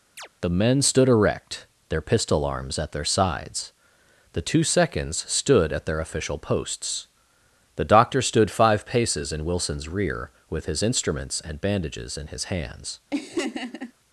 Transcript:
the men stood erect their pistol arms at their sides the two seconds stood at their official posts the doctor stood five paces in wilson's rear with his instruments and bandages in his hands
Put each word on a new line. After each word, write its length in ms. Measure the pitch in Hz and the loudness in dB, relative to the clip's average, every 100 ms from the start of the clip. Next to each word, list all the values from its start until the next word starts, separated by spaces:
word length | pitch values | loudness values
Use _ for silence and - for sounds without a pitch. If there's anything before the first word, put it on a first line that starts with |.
| _ - - _ | _ -20 -20 _
the 80 | 92 | -2
men 320 | 87 113 135 | 2 4 4
stood 280 | 135 131 131 | 4 6 6
erect 580 | 117 92 - _ - - _ _ | 6 6 2 _ -16 -16 _ _
their 100 | 80 | -6
pistol 460 | - 117 - 85 71 | 0 0 2 0 0
arms 320 | 65 67 - | -4 -4 -6
at 160 | 76 | -4
their 100 | 73 | -4
sides 720 | 73 - 95 64 - - - _ _ _ _ _ _ | -2 2 2 0 -8 -10 -12 _ _ _ _ _ _
the 100 | - | -8
two 220 | - 151 | 0 2
seconds 600 | 165 - 170 - 69 - - | 4 2 2 0 -4 -6 -4
stood 440 | - - 123 78 | -4 4 4 4
at 140 | 73 - | 0 -2
their 140 | 78 | -4
official 380 | 80 80 - 73 | -4 -6 -6 -8
posts 720 | - 101 - - - - - _ _ _ _ _ _ - | -2 -2 -2 -8 -8 -8 -10 _ _ _ _ _ _ -6
the 80 | |
doctor 380 | 82 104 120 135 | 6 6 6 0
stood 280 | - 120 104 | 2 4 4
five 360 | - 110 107 - | 4 4 4 0
paces 480 | 123 117 - 71 | -2 0 -2 -4
in 100 | 76 | -4
wilson's 460 | 80 87 - 73 76 | -2 -2 -2 -6 -6
rear 420 | 95 92 60 60 _ _ | -2 -2 -4 -10 _ _
with 160 | 80 - | -6 -4
his 160 | 76 | -2
instruments 600 | 107 127 - 73 67 - | 0 0 -2 -4 -6 -8
and 200 | 80 73 | -8 -6
bandages 540 | 95 101 76 64 58 - | -2 -2 -4 -8 -10 -10
in 120 | 76 | -10
his 180 | - - | -10 -6
hands 540 | 92 69 - - - _ 285 - - 269 254 240 - 254 _ _ | -4 -6 -10 -14 -14 _ -8 -4 -4 -4 -6 -10 -10 -14 _ _